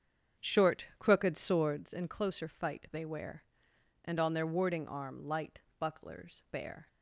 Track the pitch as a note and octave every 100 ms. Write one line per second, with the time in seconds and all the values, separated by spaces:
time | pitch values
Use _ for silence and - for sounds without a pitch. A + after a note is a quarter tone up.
0 | _ _ _ _ - G#3+ F#3 - - -
1 | - G3 F#3+ D3+ - F3 D3+ D3 - F3
2 | F3 - G3+ - D#3+ - D#3+ C#3+ - D#3
3 | D#3+ D3+ - D3+ _ _ _ _ _ _
4 | - E3 D#3+ D#3+ D#3+ E3+ F#3 E3 C#3+ C#3+
5 | C3+ B2+ C#3+ D#3 - - _ _ D#3 -
6 | - - F3 - _ C#3+ - - - _